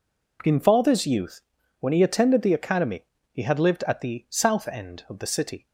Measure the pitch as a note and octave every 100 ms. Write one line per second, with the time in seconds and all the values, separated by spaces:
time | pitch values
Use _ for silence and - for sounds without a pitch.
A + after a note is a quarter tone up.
0 | _ _ _ _ D#3+ D3 G3+ A3+ A#3 A3+
1 | D3 A2+ F2+ - _ _ _ _ B2+ D#3+
2 | F3+ - B3 B3+ G3+ D#3+ - F#3 C#3+ F#2
3 | _ _ _ - A2+ D3 E3+ F3 - -
4 | B2+ A#2+ _ - A3+ A3 - B2+ F#2 F2
5 | - G2 G#2+ - D3 F2 _